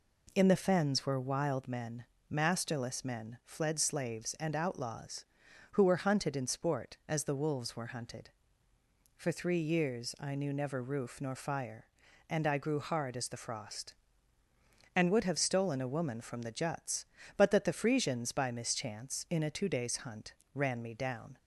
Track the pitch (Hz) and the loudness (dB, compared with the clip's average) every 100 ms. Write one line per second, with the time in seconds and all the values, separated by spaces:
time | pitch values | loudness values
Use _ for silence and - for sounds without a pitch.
0 | _ _ - - 190 180 - 185 147 131 | _ _ -2 6 8 6 6 4 4 2
1 | - 135 131 135 143 135 - 123 117 117 | 0 -2 0 0 2 0 -2 -6 -6 -10
2 | - _ _ 151 156 - - 151 123 - | -14 _ _ 2 2 2 0 -2 -2 -4
3 | 131 117 110 120 - - 156 151 - 151 | -6 -6 -8 -12 -16 -4 -2 0 0 0
4 | 123 110 113 - 156 147 175 - 123 113 | -4 -4 -8 -4 -2 0 -2 -2 -6 -6
5 | - - - _ - - - - 185 180 | -12 -14 -14 _ -20 -20 -2 6 6 6
6 | 196 208 160 139 127 - 170 135 - - | 4 2 2 -2 -4 -2 0 0 -4 -16
7 | - 151 - 135 156 135 117 - 117 117 | -2 -2 0 0 0 0 -4 -8 -8 -8
8 | 117 110 - _ _ _ _ _ _ _ | -8 -12 -16 _ _ _ _ _ _ _
9 | _ _ 175 - 175 175 156 165 143 120 | _ _ -2 0 0 0 2 2 2 0
10 | 120 - 147 139 143 139 143 135 123 143 | -6 -6 -4 -2 -2 0 0 -2 -2 -2
11 | 120 - 135 131 - 139 120 110 - _ | -4 -6 -6 -4 -4 -4 -4 -10 -18 _
12 | - - - 160 151 143 156 147 - 165 | -20 -20 -4 0 2 2 0 -2 0 -2
13 | 135 123 117 123 - 110 101 - - - | 0 -4 -6 -8 -8 -8 -8 -12 -12 -18
14 | _ _ _ _ _ _ _ _ - 185 | _ _ _ _ _ _ _ _ -2 2
15 | 175 220 185 156 - 185 190 131 127 147 | 6 4 4 0 2 2 2 0 -2 -2
16 | 165 113 - 120 117 113 165 - - - | -2 -4 -6 -6 -6 -2 -2 -2 -6 -6
17 | - - - - 202 202 185 - 220 262 | -6 -20 -12 4 6 6 2 2 2 4
18 | 147 120 120 - 131 120 117 - 123 104 | 2 -2 -2 -2 -2 -2 -4 -4 -4 -8
19 | 131 - - 165 151 - 196 139 120 - | -8 -8 -2 0 0 0 0 0 0 -4
20 | - 107 - - _ 135 139 120 117 113 | -6 -10 -14 -20 _ -2 0 0 -6 -4
21 | 131 117 107 131 | -4 -4 -10 -18